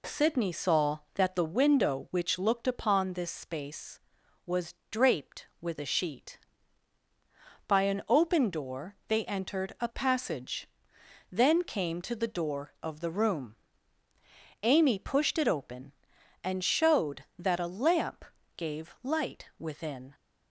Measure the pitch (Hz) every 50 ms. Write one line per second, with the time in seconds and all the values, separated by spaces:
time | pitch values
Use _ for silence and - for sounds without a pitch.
0 | - - - - 294 320 311 262 214 180 165 - - 185 165 156 147 147 147 -
1 | _ _ _ - 185 180 - 185 165 156 165 233 277 302 294 269 214 151 135 139
2 | - - - 180 170 - - - 185 220 240 240 - 262 247 - - 220 202 196
3 | 190 190 180 180 175 170 - - - _ 170 151 143 143 151 - - - - _
4 | _ _ _ _ _ _ _ _ _ - 175 180 170 - - _ _ _ - 220
5 | 247 262 208 151 - _ _ - - _ _ _ - 170 160 - 147 - - -
6 | 185 165 139 - _ - - _ _ _ _ _ _ _ _ _ _ _ _ _
7 | _ _ _ _ _ _ _ _ - - - _ _ - 202 190 196 196 196 202
8 | - - 233 294 339 330 359 320 254 202 165 160 139 127 131 131 151 196 - _
9 | _ _ 220 220 - - 208 190 190 - - 190 190 190 - _ 240 233 _ -
10 | 247 262 254 254 - - 165 127 127 - - - - _ _ _ _ _ _ _
11 | - - - - _ _ - 190 240 285 330 349 339 - - 214 180 170 165 175
12 | - - 240 208 233 208 _ 185 160 151 143 143 143 - _ _ - 160 151 156
13 | 165 170 165 196 220 220 185 147 131 107 - _ _ _ _ _ _ _ _ _
14 | _ _ _ _ _ _ - - - - - _ - 226 269 330 320 277 214 196
15 | _ - - 285 302 - - 330 302 247 170 143 - - 123 127 135 139 _ _
16 | _ _ _ _ _ _ _ _ - 185 190 185 180 - - - 320 320 320 247
17 | 165 147 143 - - _ _ - 175 190 175 170 175 175 180 196 247 320 359 320
18 | 180 139 - _ - - _ _ _ _ _ - 170 156 151 156 160 - - _
19 | - 254 311 311 277 139 - _ - - _ _ 165 160 143 - 165 156 139 127
20 | 127 135 139 _ _ _ _ _ _ _